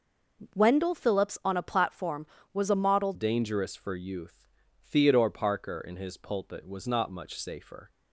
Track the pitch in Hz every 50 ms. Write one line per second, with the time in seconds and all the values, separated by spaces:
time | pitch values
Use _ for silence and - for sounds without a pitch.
0 | _ _ _ _ _ _ _ _ - - _ 185 208 226 269 294 330 339 349 -
1 | - 240 202 196 208 - - - _ 190 185 185 170 - - 196 180 - - -
2 | 185 170 147 147 156 _ - - _ _ _ 196 202 190 202 196 196 196 196 202
3 | 202 196 185 90 110 107 113 120 117 107 107 101 95 90 - - _ 101 92 90
4 | 90 95 95 90 82 - _ _ _ _ _ _ _ _ _ _ _ _ - 147
5 | 143 143 131 123 117 110 - - 113 104 101 98 - - 90 80 - - 87 90
6 | 95 92 90 - - - 104 98 90 _ 90 85 - 90 98 95 - 123 120 117
7 | 107 - 92 87 80 - - - - 90 82 73 - - - 98 101 _ _ _
8 | _ _